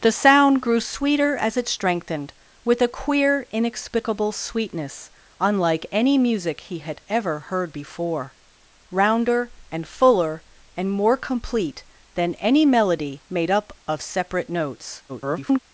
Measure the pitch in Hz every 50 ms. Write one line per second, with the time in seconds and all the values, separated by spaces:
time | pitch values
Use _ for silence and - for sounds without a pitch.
0 | - 226 214 - - 277 277 285 285 277 269 262 254 233 233 233 233 - - -
1 | 277 285 294 285 285 285 285 - - 226 - 247 240 - - - - 185 175 175
2 | - - 165 147 143 147 _ _ _ _ _ _ _ 233 240 240 254 240 - -
3 | - - 285 285 277 277 285 277 - _ - 220 233 233 226 - - - - 226
4 | 220 - 214 196 214 208 208 - - - - 226 220 190 - 165 147 139 - -
5 | - - - _ _ _ _ _ 180 202 208 196 175 165 160 160 - - - 208
6 | 240 269 285 269 247 240 226 202 170 175 147 - - - 180 160 143 165 151 -
7 | _ - 202 233 208 185 151 151 139 - 185 185 180 165 - 147 147 - - -
8 | 170 170 165 147 131 135 _ _ _ _ _ _ _ _ _ _ _ _ 180 190
9 | 196 214 226 233 233 240 240 240 240 240 - - - - 156 165 165 - - -
10 | 262 262 240 185 165 156 156 160 - - - - - _ - - 185 196 202 202
11 | 202 220 254 262 - - 262 240 - - - 233 185 147 - - - - _ _
12 | _ _ _ - 175 175 170 - - 214 262 302 311 285 254 233 214 190 170 151
13 | 151 143 135 147 _ _ 180 175 165 165 190 208 208 - - _ _ - 156 143
14 | - - - 190 175 - - 180 - - 170 175 156 139 120 - - - - -
15 | _ - 135 117 - 139 151 - 135 - 269 262 _ _